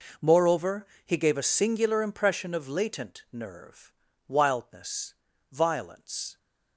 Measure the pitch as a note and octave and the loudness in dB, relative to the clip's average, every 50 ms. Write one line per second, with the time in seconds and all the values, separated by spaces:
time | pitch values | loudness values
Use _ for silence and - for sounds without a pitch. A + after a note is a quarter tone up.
0 | - - - _ - D3+ E3 F3 F3 F3 F3 E3 E3+ F#3+ G3 G#3 G#3 _ _ _ | -20 -20 -16 _ 4 6 6 8 8 4 2 2 0 -4 -4 -6 -10 _ _ _
1 | _ - F3 - D#3+ D#3 D3 C#3+ C3 - - - G3 A3+ A#3 G#3+ A3+ A3 A3 A3 | _ -2 -2 2 2 2 2 2 -2 -2 0 0 0 0 2 0 0 0 2 0
2 | A3 G#3+ G3+ - G#3 G3+ F3+ - - F3+ E3+ E3 C#3+ C3 C#3 E3+ G#3+ A3 - - | -2 -4 -4 0 0 0 0 0 -6 -6 -6 -6 -6 -4 -4 -2 -2 -4 -4 -8
3 | B2 F#2 _ - - _ - A#2 A2+ G2 F2+ E2+ - - - - - _ _ _ | -10 -12 _ -20 -20 _ -12 -12 -12 -12 -12 -16 -18 -20 -20 -20 -20 _ _ _
4 | _ _ _ _ _ - C3 D3 D3 C#3 C3 A#2+ - _ - F#2 G2+ - - - | _ _ _ _ _ -2 2 2 4 4 2 -2 -6 _ -20 -18 -14 -12 -12 -12
5 | - - _ _ _ _ _ _ _ _ C3+ C3 E3 E3 D#3+ C3 G2 F2 E2 - | -12 -14 _ _ _ _ _ _ _ _ -2 0 0 0 0 -4 -6 -10 -16 -20
6 | _ - - - - - - _ _ _ _ _ _ _ _ | _ -14 -12 -12 -12 -12 -14 _ _ _ _ _ _ _ _